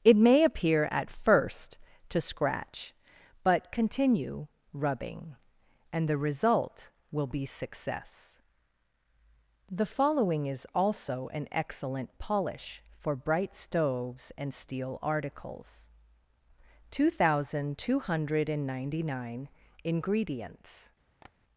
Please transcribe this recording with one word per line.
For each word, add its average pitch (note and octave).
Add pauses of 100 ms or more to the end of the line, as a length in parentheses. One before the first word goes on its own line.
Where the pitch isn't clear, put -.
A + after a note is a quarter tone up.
It A3
may A#3+
appear D#3+
at -
first - (300)
to E3+
scratch, - (500)
but F3+
continue F3+ (240)
rubbing, C#3 (560)
and E3
the D3+
result D3+ (240)
will D3
be C#3
success. - (1300)
The F3+
following G3+
is C3+
also F3
an D3
excellent C3
polish - (160)
for D3+
bright D#3+
stoves B2+
and C#3+
steel C3
articles: - (1000)
two D4
thousand D3
two C4+
hundred D#3
ninety C#3+
nine. B2+ (320)
INGREDIENTS. E3 (680)